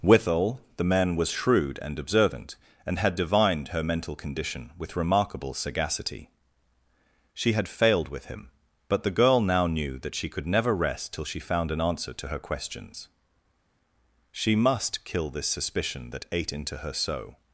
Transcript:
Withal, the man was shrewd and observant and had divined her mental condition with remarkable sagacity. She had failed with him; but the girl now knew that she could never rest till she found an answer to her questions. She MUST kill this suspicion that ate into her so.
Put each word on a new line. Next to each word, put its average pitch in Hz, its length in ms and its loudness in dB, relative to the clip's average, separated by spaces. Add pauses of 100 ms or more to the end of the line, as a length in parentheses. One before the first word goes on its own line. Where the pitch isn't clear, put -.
Withal, 98 580 6 (160)
the 92 60 0
man 92 320 4
was 80 140 2
shrewd 85 500 2
and 73 200 -6
observant 73 560 2 (320)
and 87 100 -2
had 92 200 2
divined 90 540 2
her 82 140 -2
mental 80 320 -2
condition 67 640 -8
with 82 180 -10
remarkable 87 580 0
sagacity. - 760 -4 (1040)
She - 180 2
had 104 160 0
failed 101 400 4
with 71 200 -10
him; - 220 -12 (380)
but 98 160 2
the 101 80 2
girl 123 300 6
now 90 260 4
knew 73 320 -2
that - 160 -8
she 82 140 -6
could 78 180 -6
never 110 260 2
rest 78 380 -2
till 78 140 -8
she - 140 -8
found 85 300 -2
an 78 120 -2
answer 82 320 -2
to - 160 -10
her 76 100 -6
questions. - 680 -10 (1200)
She - 260 0
MUST 120 500 0
kill 80 240 -2
this 69 180 -6
suspicion - 640 -4
that 65 240 -10
ate 87 180 -2
into 73 260 -8
her 73 140 -8
so. 58 460 -6 (160)